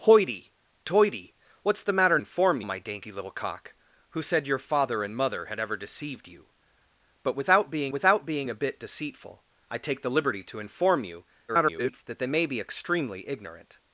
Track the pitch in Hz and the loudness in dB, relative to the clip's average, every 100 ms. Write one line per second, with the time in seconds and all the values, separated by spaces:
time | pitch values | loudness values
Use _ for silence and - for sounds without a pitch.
0 | 214 220 165 98 - _ _ _ - 190 | 10 8 8 -6 -14 _ _ _ 0 4
1 | 208 107 87 _ _ _ 202 208 - 190 | 4 2 -14 _ _ _ -2 -2 0 4
2 | 185 160 107 - 185 143 101 95 107 104 | 4 4 0 2 2 2 -2 -6 -6 -10
3 | 107 98 95 - 98 85 - _ _ _ | -8 -8 -8 -6 -6 -8 -16 _ _ _
4 | _ 160 147 165 139 135 - 147 131 113 | _ -8 0 -2 0 -4 0 0 2 0
5 | 101 113 135 101 82 107 107 107 101 - | -2 -2 -2 -2 -8 -6 -6 -6 -8 -10
6 | 151 120 - 80 _ _ _ _ _ _ | -10 -12 -16 -20 _ _ _ _ _ _
7 | _ _ 135 127 139 190 143 151 139 139 | _ _ -4 -2 4 4 4 -4 -4 2
8 | 190 208 151 147 135 107 135 - 110 - | 4 4 0 -4 -4 -4 -4 -6 -12 -10
9 | 151 127 - - _ _ _ 117 - 135 | -10 -12 -20 -20 _ _ _ -8 -6 -4
10 | 123 139 143 101 - 110 104 - 185 170 | -2 0 -2 -4 -10 -12 -12 0 2 2
11 | 95 85 _ _ - 170 156 - 123 - | 0 -12 _ _ -2 0 0 0 -6 -6
12 | - 117 127 156 165 127 98 - - 175 | -14 -6 -2 -2 -2 -4 -8 -10 -4 -2
13 | 131 95 104 135 95 85 87 - _ | -2 -8 -10 -10 -10 -16 -20 -20 _